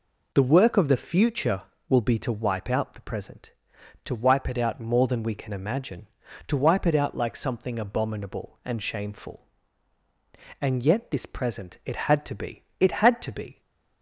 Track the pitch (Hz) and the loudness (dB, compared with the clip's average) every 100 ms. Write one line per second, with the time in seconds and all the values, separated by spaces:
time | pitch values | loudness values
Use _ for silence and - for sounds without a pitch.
0 | _ _ _ - 127 160 226 - 147 135 | _ _ _ 0 6 6 6 2 2 0
1 | - 175 233 - 123 92 - _ _ 127 | 0 2 2 0 -4 -4 -8 _ _ 2
2 | 110 113 - 107 110 95 - 131 - - | 4 0 -2 -2 -2 -2 -2 -2 -4 -10
3 | - 110 - - - _ _ _ - _ | -8 -8 -8 -16 -20 _ _ _ -20 _
4 | - 117 123 135 - 120 117 - 113 120 | -8 0 4 4 2 0 -2 -2 0 2
5 | 123 120 113 104 - 101 98 131 127 90 | 2 0 -2 -6 -6 -6 -4 -6 -6 -12
6 | - _ - - - 139 143 190 175 147 | -14 _ -20 -20 -4 2 2 4 2 2
7 | 143 - 117 - 139 120 127 117 104 110 | 0 -2 -4 -2 -4 -4 -6 -6 -4 -2
8 | 110 107 101 101 - _ - 117 - 107 | -2 -4 -6 -8 -10 _ -8 -6 -4 -6
9 | 104 104 - - _ _ _ _ _ _ | -8 -8 -14 -16 _ _ _ _ _ _
10 | _ _ _ _ - - 135 131 127 220 | _ _ _ _ -20 -4 -2 2 2 2
11 | - 131 - - 123 113 90 - - - | 0 -4 -4 -4 -4 -4 -10 -12 -8 -6
12 | - 147 - 104 101 - _ _ 185 - | 2 2 2 -10 -10 -12 _ _ 0 4
13 | 214 240 - - - - _ _ _ _ | 4 4 -8 -8 -12 -16 _ _ _ _